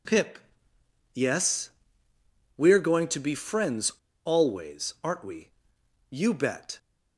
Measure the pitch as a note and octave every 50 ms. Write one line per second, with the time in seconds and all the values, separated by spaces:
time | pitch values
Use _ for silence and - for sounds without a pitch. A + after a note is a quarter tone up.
0 | _ - A3+ G#3 D#3+ - - - _ _ _ _ _ _ _ _ _ _ _ _
1 | _ _ _ B2+ B2+ B2+ C3+ F3+ F#3 - - - - - _ _ _ _ _ _
2 | _ _ _ _ _ _ _ _ _ _ _ - C#3+ F3 G3 G3 D#3 E3 E3 E3
3 | E3 E3 - D3 C3 C#3+ D3 C3+ - - - A3 G#3 D#3+ A#2+ A2 G#2 - - _
4 | _ _ _ _ _ E3 D#3+ E3 D#3+ C3 G2+ F2+ D#2+ D2+ D2 D2 - - - _
5 | - D#3+ F3+ F3 - G2 E2+ D#2+ - _ _ _ _ _ _ _ _ _ _ _
6 | _ _ B2+ C3+ F#3+ A#3+ G#3 C3+ C#3 A#2+ F#2 - - - - - _ _ _ _
7 | _ _ _